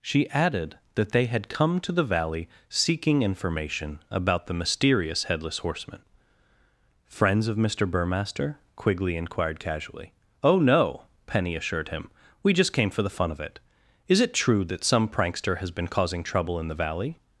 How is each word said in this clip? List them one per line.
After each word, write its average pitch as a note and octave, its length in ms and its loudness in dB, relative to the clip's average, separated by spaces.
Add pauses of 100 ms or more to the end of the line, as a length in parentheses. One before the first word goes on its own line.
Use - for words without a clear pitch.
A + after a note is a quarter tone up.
She - 300 0
added C#3 480 -2 (160)
that A2 160 0
they B2 160 2
had A2+ 200 -2
come E3+ 320 2
to F3 120 -4
the F3 120 2
valley E2 460 -2 (180)
seeking D3+ 540 2
information D#2+ 800 -2 (100)
about F#2 380 0
the F2 60 -4
mysterious F2 720 0
Headless D#2+ 340 -4
Horseman. - 420 -8 (1040)
"Friends G#2+ 420 2
of A2 80 -2
Mister G#2+ 300 2
Burmaster?" F#2 720 -2 (200)
Quigley F#2 400 0
inquired E2 440 -4
casually. - 520 -8 (300)
"Oh, E3 160 4
no," C3+ 460 4 (240)
Penny F2 280 0
assured D#2+ 340 -4
him. D#2 200 -8 (320)
"We G3+ 100 4
just F3+ 220 2
came G#2+ 160 2
for G#2 140 -2
the G2 120 -4
fun F2 140 0
of D2+ 100 -8
it. - 200 -10 (480)
Is F#3+ 120 4
it A#3 140 2
true G#2 320 2
that F2 180 -6
some A2+ 240 4
prankster F2+ 520 0
has F#2+ 100 -4
been F2 180 -4
causing F2+ 360 0
trouble F2 360 -2
in D#2+ 80 -4
the D#2+ 80 -4
valley?" E2+ 440 -4 (200)